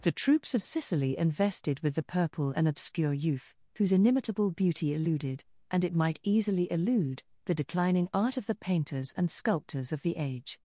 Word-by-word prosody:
The - - +3
troops 285 -1 +2
of 225 - +1
Sicily 165 - +1
invested 165 -2 0
with 150 -3 0
the 160 - -1
purple 160 -3 -2
an 160 - +3
obscure 155 0 +1
youth, 140 -2 -3 0.2
whose 200 -3 +2
inimitable 215 0 +3
beauty 165 -4 0
eluded, 150 -4 -2 0.3
and 180 0 +1
it 175 -1 -1
might 160 -2 +1
easily 200 -4 +1
elude, 170 - 0 0.2
the 175 - 0
declining 175 +3 +1
art 240 +7 +1
of 215 - -4
the 220 - -2
painters 145 -9 -2
and 175 -2 +1
sculptors 150 - -1
of 150 -2 -4
the 170 - -1
age. 135 -6 -5
170 Hz, 170 wpm, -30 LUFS, 150-195 Hz, 0.3 s, The